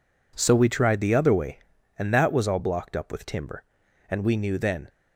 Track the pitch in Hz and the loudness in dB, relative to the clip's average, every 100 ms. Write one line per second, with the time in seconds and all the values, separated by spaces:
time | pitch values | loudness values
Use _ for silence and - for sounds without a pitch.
0 | _ _ _ - - 120 120 - 120 107 | _ _ _ -4 2 4 4 4 0 2
1 | 101 117 156 95 69 - _ _ _ - | 2 2 4 2 0 -10 _ _ _ -8
2 | 104 120 160 143 104 92 90 87 - 82 | 0 2 2 0 0 -2 -2 -4 -4 -10
3 | - - - 92 73 - _ _ _ _ | -8 -12 -8 -8 -8 -14 _ _ _ _
4 | _ 101 104 110 101 95 107 85 71 _ | _ -2 0 0 -2 -2 -2 -4 -10 _
5 | _ | _